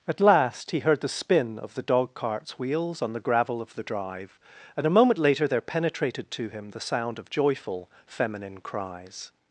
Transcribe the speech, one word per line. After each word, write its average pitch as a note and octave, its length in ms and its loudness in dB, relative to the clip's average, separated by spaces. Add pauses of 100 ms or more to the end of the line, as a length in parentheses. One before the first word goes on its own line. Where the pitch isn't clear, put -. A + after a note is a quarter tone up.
At F3 120 -4
last D3+ 520 4
he D#3 100 -2
heard D3 220 2
the C#3 80 -2
spin A#2+ 480 0
of A2 160 -12
the C3 80 -6
dog B2+ 320 2
cart's - 440 -6
wheels D#3+ 440 -4
on A2 100 -4
the A#2 80 -6
gravel A#2 400 2
of - 160 -12
the G#2+ 80 -8
drive, F#2+ 540 -8 (400)
and C#3+ 80 -2
a E3 100 4
moment A#3+ 220 6
later D3 280 4
there B2+ 160 0
penetrated D#3 720 -4
to A#2 160 -6
him G#2 220 -12
the G#2+ 100 -14
sound A#2 380 -4
of G#2 140 -14
joyful C3 580 -2 (160)
feminine G2+ 560 -4
cries. F#2 720 -10 (200)